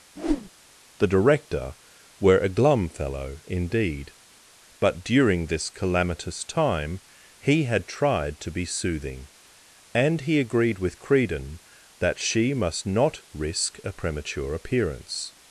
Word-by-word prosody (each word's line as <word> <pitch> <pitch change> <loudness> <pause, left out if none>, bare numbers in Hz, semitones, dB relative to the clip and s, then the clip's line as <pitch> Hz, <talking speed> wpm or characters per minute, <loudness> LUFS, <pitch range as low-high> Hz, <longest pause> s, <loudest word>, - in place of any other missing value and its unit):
The - - +5
Director 145 +11 +3 0.4
were 95 -1 +7
a 100 - +1
glum 105 - +4
fellow, 70 -2 -8
indeed, 90 -4 -2 0.7
but 85 - +2
during 105 -8 +4
this 80 -1 -2
calamitous 90 -2 -2
time 80 +6 -1 0.4
he 150 +3 +3
had 100 -8 0
tried 80 - -1
to - - -7
be 90 - -4
soothing, 75 -8 -4 0.6
and 155 0 +3
he 155 +1 +3
agreed 115 -4 +2
with 90 -2 -3
Creedon 85 - +1 0.4
that - - +1
she 115 +5 +2
must 95 -6 -2
not 95 - +1
risk 75 +2 -2
a - - -6
premature 75 -3 -5
appearance. - - -3
90 Hz, 120 wpm, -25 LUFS, 80-120 Hz, 0.7 s, were